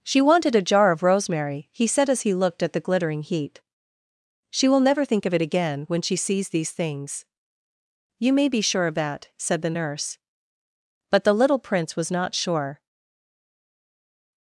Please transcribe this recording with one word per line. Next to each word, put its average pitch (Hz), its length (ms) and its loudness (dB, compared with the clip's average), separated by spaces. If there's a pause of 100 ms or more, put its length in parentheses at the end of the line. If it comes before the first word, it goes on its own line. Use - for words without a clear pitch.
"She - 180 2
wanted 302 340 4
a 208 60 6
jar 202 300 4
of 160 120 -2
rosemary," 160 680 0
he 226 160 0
said 277 220 2
as 254 120 0
he 208 120 0
looked 185 300 0
at 160 100 -4
the 180 60 -2
glittering 170 440 -2
heap. 151 360 -6 (920)
"She - 180 0
will 269 120 4
never 277 260 2
think 220 220 0
of 185 80 0
it 165 80 2
again 151 460 -2
when 170 140 -2
she 180 160 -4
sees 196 320 -4
these 160 220 -4
things. 143 540 -8 (960)
You 247 140 0
may 277 160 2
be 240 120 0
sure 185 260 -2
of 156 80 -4
that," 147 420 -6
said 165 240 -4
the 165 100 -4
nurse. 156 460 -6 (960)
But 196 140 2
the 208 80 4
little 262 260 2
prince 170 380 -4
was 170 140 -4
not 180 240 -4
sure. 147 460 -4 (1600)